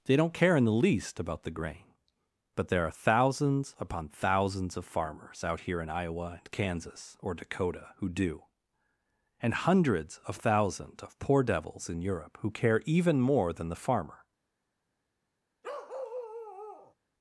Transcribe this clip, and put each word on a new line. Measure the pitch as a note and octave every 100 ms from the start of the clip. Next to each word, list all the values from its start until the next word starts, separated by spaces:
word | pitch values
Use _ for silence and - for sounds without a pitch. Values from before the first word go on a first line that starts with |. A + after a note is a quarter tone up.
They | -
don't | C#3 E3
care | - F3
in | D#3+
the | A#2
least | A2 F#3+ A2 - -
about | E2+ D#2
the | -
grain. | E2 D#2+ D#2 - _ _ _ _ _ _
But | - F#2+
there | F2+
are | E2
thousands | - - A2+ C3 C3 C#3+ C#3 C#3 -
upon | - E2+ D#2
thousands | - G2 F#2+ G2 F#2+ F2+
of | -
farmers | F2 F2+ D#2+ - - -
out | F2 E2
here | - F2
in | D#2+
Iowa | E2 F2 E2 E2+ F2
and | -
Kansas | - G2 F2 - - - -
or | G#2
Dakota | E2 - - F2+ D#2 - -
who | F#2+
do, | F2 F2+ D2+ _ _ _ _ _ _ _ _ _ _
and | A#2+
hundreds | - D#3+ F#3+ D3+ F2+ D#2 - -
of | -
thousands | A#2+ G#2+ G2+ - - -
of | G2 _
poor | - C#3
devils | B2 F2 D#2+ - -
in | E2+
Europe | F#2+ F2+ - -
who | G#2+
care | - A#2 A2 -
even | E3 F3 C#3+
more | B2 C#3 F2
than | E2 D#2+
the | -
farmer. | - A#2 D2+ - _ _ _ _ _ _ _ _ _ _ _ _ _ _ - C#5+ - C5 B4 B4 A4+ A4+ G#4+ F#4+ G#4+ E4+ - _ _ _